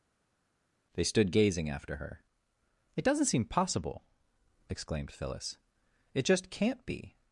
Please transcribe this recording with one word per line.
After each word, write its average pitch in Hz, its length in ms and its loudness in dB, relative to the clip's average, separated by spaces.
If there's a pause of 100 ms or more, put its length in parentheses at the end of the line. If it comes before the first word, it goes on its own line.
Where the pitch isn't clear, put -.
(920)
They 87 100 0
stood 101 280 4
gazing 90 380 4
after 71 280 -8
her. - 260 -12 (720)
"It 165 80 -4
doesn't 294 240 2
seem 120 180 2
possible!" 101 600 -2 (640)
exclaimed 73 420 -6
Phyllis. - 460 -8 (560)
"It 135 100 -2
just 185 260 2
can't - 360 -2
be! - 320 -10 (140)